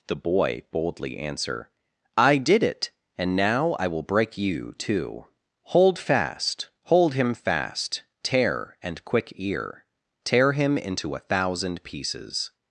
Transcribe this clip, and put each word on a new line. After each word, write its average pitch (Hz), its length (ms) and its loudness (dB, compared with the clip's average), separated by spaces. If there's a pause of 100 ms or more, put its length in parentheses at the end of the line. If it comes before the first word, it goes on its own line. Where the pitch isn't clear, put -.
The 87 80 -2
boy 76 560 0
boldly 78 460 -4
answer 71 520 -8 (480)
"I 135 200 6
did 156 260 4
it, - 280 -2 (260)
and 92 180 0
now 117 440 2
I 92 80 0
will 80 160 -2
break 107 340 0
you 82 400 -4
too. 62 480 -4 (380)
Hold 185 340 4
fast, - 720 -2 (140)
hold 170 300 4
him 123 200 0
fast; - 680 -4 (200)
Tear 90 580 0
and 85 240 -8
Quick - 300 -2
ear, 82 500 -6 (380)
tear 131 280 4
him 143 260 0
into 90 380 -4
a 65 40 -8
thousand 92 640 -2
pieces!" - 680 -8 (180)